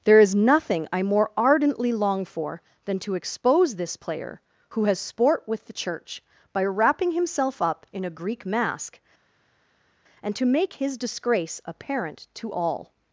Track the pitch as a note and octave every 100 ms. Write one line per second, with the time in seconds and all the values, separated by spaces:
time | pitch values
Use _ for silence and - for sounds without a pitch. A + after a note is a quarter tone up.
0 | - G#3+ G3+ G3+ A3+ D4+ - E3+ D#3 F#3
1 | G3 G3+ G#3+ - A#3+ D4+ C#4+ B3 B3 A3+
2 | G3+ F#3+ F#3 - D3 E3 _ _ - F#3+
3 | G#3 F#3 - - B3 D#4 F4 F#3 F3 -
4 | - D3 B2 - _ _ _ A3+ G#3 A3
5 | - - B3 D#4+ - A3 - - - E3
6 | - - _ _ _ F#3+ F#3+ F#3+ A3+ D4
7 | F4+ E4 F4 - C4+ - E3+ D#3+ _ G3
8 | F#3 D#3+ F3+ A#3 F#3+ A3 G3 D3+ - -
9 | _ _ _ _ _ _ _ _ _ _
10 | _ _ G#3 G#3 B3+ C4+ F#4 - C#4 C4
11 | A#3+ - A#3+ A3 E3 - - - - C#4
12 | E3 - - - A3+ - E3+ B2 - _
13 | _